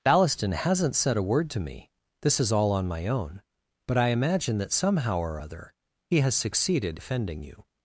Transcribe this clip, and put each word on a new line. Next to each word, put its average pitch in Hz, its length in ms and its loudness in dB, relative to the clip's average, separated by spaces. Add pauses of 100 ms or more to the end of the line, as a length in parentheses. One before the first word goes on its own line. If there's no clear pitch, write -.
Ballaston 143 500 4
hasn't 175 420 0
said 127 200 2
a 107 60 2
word 131 300 0
to 113 80 -4
me. 69 320 -8 (300)
This - 180 0
is 110 120 0
all 104 200 4
on 95 160 0
my 82 180 -4
own, 98 380 -4 (440)
but 123 120 2
I 120 80 4
imagine 120 500 0
that 98 140 -2
somehow 131 480 0
or 82 200 -4
other, 78 360 -12 (360)
he 160 120 4
has 135 160 2
succeeded 104 640 -2
offending 87 480 -4
you." - 220 -18 (180)